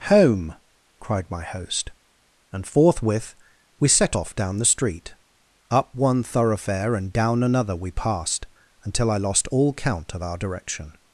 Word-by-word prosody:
"'Home,' 115 - +5 0.4
cried 95 -6 -4
my 85 -1 -8
host, 90 0 -5 0.6
and 95 0 -9
forthwith 115 -6 +2 0.4
we - - +4
set - - +6
off - - -5
down 95 +1 -3
the 115 - -2
street. 105 -8 +2 0.5
Up 130 +2 +1
one 130 -1 +2
thoroughfare 110 -2 -1
and 95 -3 -5
down 115 +3 +1
another 125 -6 +1
we 90 +1 -8
passed, - - -3 0.4
until 115 +2 -1
I 105 - +1
lost 100 -1 +2
all 140 +2 +2
count 95 - -5
of 90 - -8
our 85 0 -6
direction. 90 -4 -8
105 Hz, 150 wpm, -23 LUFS, 95-125 Hz, 0.6 s, set